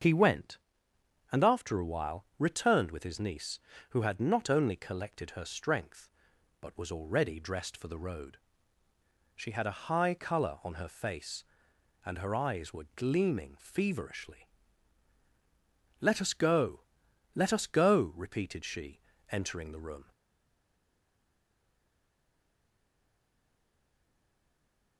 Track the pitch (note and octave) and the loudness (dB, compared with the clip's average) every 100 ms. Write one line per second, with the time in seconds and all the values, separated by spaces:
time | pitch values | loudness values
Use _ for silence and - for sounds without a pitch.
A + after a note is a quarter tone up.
0 | E3+ D#3+ G3+ D#2+ - - _ _ _ _ | 6 8 6 4 -8 -20 _ _ _ _
1 | _ _ _ B2+ G3+ B3 - G2 F2 E2 | _ _ _ 6 6 6 0 -2 -2 -2
2 | D#2 E2 - _ D#3+ - A#3 G3 F2 D#2 | -4 -6 -12 _ -2 2 4 6 4 -4
3 | F2+ D#2+ G#2 D#2 - - _ - - B2 | -8 -4 -4 -4 -10 -12 _ -20 -4 0
4 | A2 F#2+ B2+ A3+ A#3 C#3+ C3 F2+ - F#2 | 0 0 2 2 2 2 2 -2 -6 -6
5 | G#2 - - - E2+ - - C#3+ - - | -6 -10 -10 -10 -10 -6 -2 -2 -2 -20
6 | - _ _ _ _ _ - - E2+ E2 | -20 _ _ _ _ _ -14 -10 -8 -8
7 | D#2 A#2 C#3+ D#2+ D#2+ F#2 - - E2 D#2+ | -2 0 0 -2 -6 -6 -6 -12 -10 -8
8 | F2+ E2 C#2 - _ _ _ _ _ _ | -6 -8 -10 -16 _ _ _ _ _ _
9 | _ _ _ - - A2 G#2 G2+ - E3 | _ _ _ -12 -8 -4 -4 -6 -2 0
10 | F3 F3 - E3 G#2 D2 F#2 E2 F2 - | 0 -2 -2 0 0 -4 -10 -8 -10 -6
11 | A2+ E2 - - - _ _ _ _ _ | -6 -6 -10 -12 -14 _ _ _ _ _
12 | F#2+ F2+ G2 A2+ C#3 F#2+ D#2+ E2 D2+ - | -10 -6 -4 -2 -2 -4 -8 -12 -14 -4
13 | B2 D#3+ F#3+ A#2 C#2 C#2 - - G3+ C#3+ | 0 2 2 0 -6 -16 -6 -2 0 -2
14 | - - - - - _ _ _ _ _ | -6 -12 -14 -18 -20 _ _ _ _ _
15 | _ _ _ _ _ _ _ _ _ _ | _ _ _ _ _ _ _ _ _ _
16 | F3 A3 F#3+ - D#3+ E3 A2 C#2+ _ _ | 2 2 -2 2 4 4 2 -2 _ _
17 | _ _ _ - F#3 A3 - D#3 F#3 G3+ | _ _ _ 0 2 2 2 4 6 6
18 | F2 D#2+ F#2 A2+ G2 - - F2 C#2+ C#2+ | 4 -4 -6 -4 -4 -6 -8 -8 -10 -14
19 | _ _ _ G#2 F#2 F2 D#2 D#2 D#2+ D2 | _ _ _ -4 -4 -6 -8 -10 -10 -10
20 | C#2 _ _ _ _ _ _ _ _ _ | -14 _ _ _ _ _ _ _ _ _
21 | _ _ _ _ _ _ _ _ _ _ | _ _ _ _ _ _ _ _ _ _
22 | _ _ _ _ _ _ _ _ _ _ | _ _ _ _ _ _ _ _ _ _
23 | _ _ _ _ _ _ _ _ _ _ | _ _ _ _ _ _ _ _ _ _
24 | _ _ _ _ _ _ _ _ _ | _ _ _ _ _ _ _ _ _